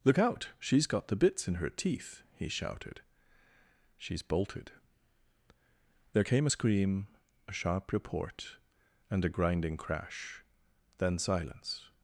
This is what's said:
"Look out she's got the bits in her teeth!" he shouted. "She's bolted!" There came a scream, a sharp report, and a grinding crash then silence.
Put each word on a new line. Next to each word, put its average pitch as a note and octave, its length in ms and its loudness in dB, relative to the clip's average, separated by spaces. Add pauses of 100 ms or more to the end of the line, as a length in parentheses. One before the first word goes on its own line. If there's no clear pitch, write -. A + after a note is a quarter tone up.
"Look C3 140 6
out - 320 2 (100)
she's C#3+ 280 4
got - 200 0
the A2 80 0
bits - 320 4
in F2+ 80 0
her E2+ 140 -2
teeth!" - 540 -6 (100)
he - 140 -6
shouted. - 540 -8 (960)
"She's - 240 -6
bolted!" - 500 -2 (1400)
There G#2 100 4
came C3 260 4
a C#3+ 40 2
scream, G2 600 2 (400)
a G2 60 -12
sharp F#2 400 -2
report, - 640 -6 (520)
and F#2+ 140 0
a F2 60 2
grinding E2+ 480 0
crash - 680 -8 (540)
then F2+ 220 0
silence. - 680 -4 (140)